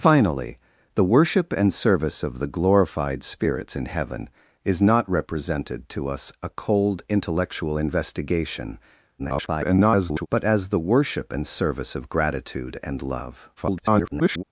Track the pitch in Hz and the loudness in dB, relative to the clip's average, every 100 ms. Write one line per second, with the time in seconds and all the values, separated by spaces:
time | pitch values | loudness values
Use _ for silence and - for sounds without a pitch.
0 | 165 151 98 69 60 60 _ _ _ - | 6 6 4 0 -6 -12 _ _ _ 0
1 | 92 120 165 196 170 82 101 - 117 90 | 4 6 6 2 0 2 2 2 2 2
2 | 76 - 76 62 71 85 90 101 90 - | 0 -4 -6 -4 -6 0 4 4 2 -2
3 | 71 69 - - 78 65 - 73 64 82 | -4 -4 -8 -2 -2 -2 -6 -8 -4 -4
4 | 64 60 57 _ _ _ 98 90 101 117 | -4 -6 -10 _ _ _ -2 4 4 4
5 | 104 87 - 80 71 76 69 62 64 - | 2 -2 -2 -6 -2 -4 -4 -10 -8 -6
6 | 69 69 - - 85 - - 104 101 92 | -4 -6 -10 -12 -12 -8 0 2 2 -2
7 | - 104 92 82 92 - 78 76 76 82 | -2 -2 0 -2 -2 -4 -4 -2 0 -2
8 | 76 - 73 85 78 - 55 53 _ _ | -4 -8 -2 -2 -2 -6 -10 -12 _ _
9 | _ _ 67 69 - 78 78 92 104 104 | _ _ -4 -4 -2 -2 2 4 6 4
10 | 87 73 82 110 104 107 95 92 82 123 | 2 -4 -2 -2 2 0 0 -2 2 2
11 | 147 - - 71 73 - 85 65 64 69 | 2 -4 -6 -6 -6 -2 -2 -2 -6 -8
12 | 69 82 78 67 - 69 64 - - 67 | -4 -2 0 -2 -8 -8 -8 -10 -8 -6
13 | 67 64 64 - - _ - 92 - 107 | -6 -6 -8 -14 -20 _ -4 -2 2 2
14 | 85 147 165 82 - | 0 0 0 -2 -8